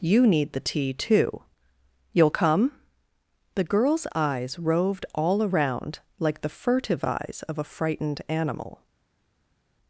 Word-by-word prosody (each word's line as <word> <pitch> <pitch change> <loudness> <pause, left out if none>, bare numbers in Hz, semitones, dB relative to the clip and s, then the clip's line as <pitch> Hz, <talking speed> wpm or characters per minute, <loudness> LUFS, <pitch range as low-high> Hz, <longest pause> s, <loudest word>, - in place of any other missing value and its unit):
"You 215 +10 +6
need 155 -8 +3
the 135 - -5
tea, 135 -3 -1
too. 215 - +2 0.7
You'll 160 -3 +6
come?" 180 - +3 0.8
The 190 - +1
girl's 255 - +2
eyes 140 -4 -1
roved 175 +4 0
all 180 +7 +1
around 150 - -1 0.2
like 155 -2 -1
the 150 - -3
furtive 250 - -1
eyes - - -4
of 160 -1 -6
a 150 - -5
frightened 155 -2 -3
animal. 160 0 -4
160 Hz, 125 wpm, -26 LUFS, 150-200 Hz, 0.8 s, You